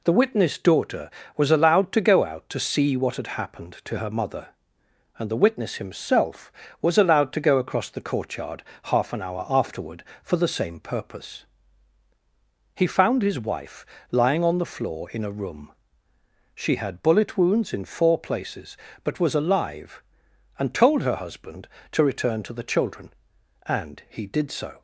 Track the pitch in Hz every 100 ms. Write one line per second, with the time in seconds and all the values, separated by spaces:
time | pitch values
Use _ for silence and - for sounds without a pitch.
0 | - 180 254 226 170 - 175 156 104 82
1 | 73 - - - 139 151 160 170 190 220
2 | 190 185 87 80 _ 131 - - 143 127
3 | 127 - - - 101 - 87 - - 104
4 | 107 107 107 82 - _ _ _ _ _
5 | _ - 110 113 208 220 110 - 98 -
6 | - 254 85 - - - - - 165 175
7 | 180 151 139 156 147 135 127 123 - -
8 | - 113 - - 78 80 - - - 120
9 | - 113 92 92 95 131 - - 80 82
10 | - - - 165 170 - 90 85 - 120
11 | - - - - _ _ _ _ _ _
12 | _ _ _ _ _ _ _ - 185 -
13 | 190 262 202 156 107 78 73 - - -
14 | - 123 120 156 170 180 170 - 104 80
15 | 87 113 104 101 95 76 73 _ _ _
16 | _ _ _ _ _ - - 135 104 90
17 | 156 180 214 - 180 220 214 101 95 -
18 | 165 165 - 185 185 - - - - -
19 | - - 170 147 160 190 90 76 - -
20 | _ _ _ _ _ - 135 - 254 302
21 | 131 - 87 - 95 82 - - - -
22 | 147 - 123 110 98 120 - 180 117 -
23 | - _ _ _ _ _ - 127 78 76
24 | _ - 101 151 143 - 76 -